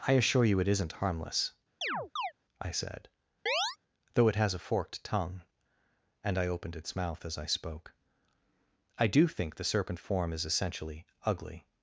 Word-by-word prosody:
"I 135 - +7
assure 125 -1 +6
you 100 -4 +5
it 95 - +2
isn't 100 -5 +2
harmless," 85 -5 0 1.1
I - - -4
said, - - -4 1.1
"though 120 -2 +7
it 105 - +1
has 105 -3 +3
a - - -5
forked - - -3
tongue." 95 -3 -3 0.8
And 100 -3 0
I 90 -1 +2
opened 85 -1 -5
its 80 +3 -7
mouth 90 -3 -3
as 80 -1 -5
I 75 - -6
spoke. 80 +1 -3 1.0
"I 115 - +5
do 150 - +7
think 90 - -4
the - - -7
serpent 90 0 0
form 90 -5 -1
is 80 0 -1
essentially 80 -1 -1 0.2
ugly." - - -3
90 Hz, 155 wpm, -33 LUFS, 80-100 Hz, 1.1 s, I